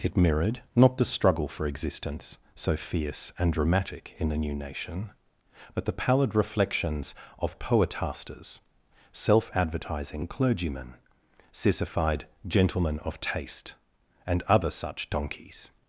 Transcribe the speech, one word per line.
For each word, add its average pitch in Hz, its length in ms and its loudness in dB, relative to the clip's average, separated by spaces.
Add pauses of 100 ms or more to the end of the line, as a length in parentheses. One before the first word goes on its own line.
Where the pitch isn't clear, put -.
It 95 140 0
mirrored, 87 460 4 (120)
not 127 220 6
the - 80 4
struggle 73 420 2
for 78 200 -4
existence, 73 720 -6 (160)
so 85 200 0
fierce - 640 -4
and 85 160 2
dramatic 80 640 0
in 80 120 -2
the 76 80 -2
new 76 180 -4
nation, 82 560 -8 (640)
but - 100 -4
the - 80 -2
pallid 131 400 0
reflections 92 800 0 (240)
of - 220 -4
poetasters, - 1000 -2 (520)
self - 400 4
advertising 78 720 -2
clergymen, 82 680 -2 (580)
sissified 80 760 0 (220)
"gentlemen 87 520 2
of - 200 -8
taste," - 540 -6 (520)
and 90 180 0
other 85 260 4
such - 400 -4
donkeys. - 600 -6 (180)